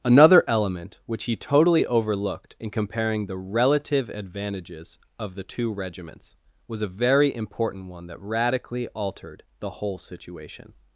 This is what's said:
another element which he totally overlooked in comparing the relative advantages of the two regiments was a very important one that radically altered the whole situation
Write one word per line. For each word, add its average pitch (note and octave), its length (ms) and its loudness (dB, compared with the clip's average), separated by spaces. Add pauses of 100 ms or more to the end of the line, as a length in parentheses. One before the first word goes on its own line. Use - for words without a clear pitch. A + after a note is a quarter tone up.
another D3+ 440 10
element F#2+ 580 -2
which A2+ 200 -6
he A#2 100 -2
totally D#3+ 500 4
overlooked G#2 720 -2
in A2 120 -8
comparing A2 560 -2
the F#2+ 100 -8
relative B2 720 0
advantages F#2+ 880 -10 (220)
of G2 160 -8
the F#2+ 80 -8
two A#2 280 -4
regiments F#2 640 -10 (320)
was A2 140 -6
a G#2 60 -2
very B2 480 2
important G#2+ 500 -4
one F2 220 -12
that F2 120 -12
radically A#2+ 720 -2
altered G2 540 -8 (160)
the G#2 100 -6
whole G2 300 -6
situation F2 760 -14 (220)